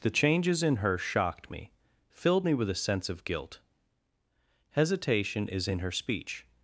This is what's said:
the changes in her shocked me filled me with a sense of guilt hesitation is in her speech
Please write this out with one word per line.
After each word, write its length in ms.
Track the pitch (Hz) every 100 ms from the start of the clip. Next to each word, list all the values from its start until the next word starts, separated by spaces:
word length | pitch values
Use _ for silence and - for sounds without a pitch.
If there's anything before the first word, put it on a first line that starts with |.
the 100 | 113
changes 520 | - 147 165 180 165
in 140 | 165 117
her 200 | 101 90
shocked 540 | - 107 90 - -
me 220 | 80 - _ _ _ _
filled 380 | - 165 185 180
me 80 |
with 160 | 135 104
a 60 | 92
sense 340 | - 98 90
of 160 | 90 -
guilt 340 | 82 67 - _ _ _ _ _ _ _ _ _ _ _
hesitation 800 | - 160 190 - 107 98 107 104
is 180 | 95 92
in 120 | 92
her 120 | 90
speech 540 | - - 104 - - - _